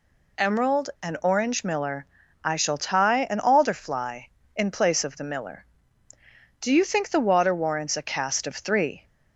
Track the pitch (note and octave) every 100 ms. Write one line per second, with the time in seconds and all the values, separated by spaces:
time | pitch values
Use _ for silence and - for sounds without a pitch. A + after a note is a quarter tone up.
0 | _ _ _ - G3 G#3+ B3+ C#4 C#4 -
1 | E3+ E3 F3+ G3 A3+ B3 F#3+ D3+ C#3+ C#3
2 | - _ _ _ D#3 D#3+ - D3 - F#3+
3 | G3+ B3 C4 G#3 - C#4 C4 F3+ - C3
4 | B2 A#2+ - _ _ - G3+ - F#3+ D#3+
5 | C#3+ - D3 C#3+ G2+ D2+ _ _ _ _
6 | _ _ - - _ _ A#3+ C#4+ G4 G#4
7 | G4 E4 G#3+ F3+ F3+ F3 D#3+ D3+ D3+ D3+
8 | - D#3+ C3+ - C#3+ - - G#3 D3+ -
9 | _ _ _